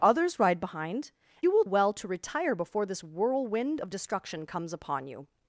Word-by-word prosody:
Others 345 -1 +6
ride 180 -5 +6
behind, 180 - -5 0.3
you 355 - +6
will 440 +1 +7
well 200 - +4
to 215 - -8
retire 260 - -1
before 200 +4 -1
this 190 -3 -6
whirlwind 240 - 0
of - - -6
destruction 190 -4 -5
comes 170 +1 -6
upon 140 -5 -4
you. 135 +1 -13
195 Hz, 175 wpm, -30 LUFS, 170-255 Hz, 0.3 s, will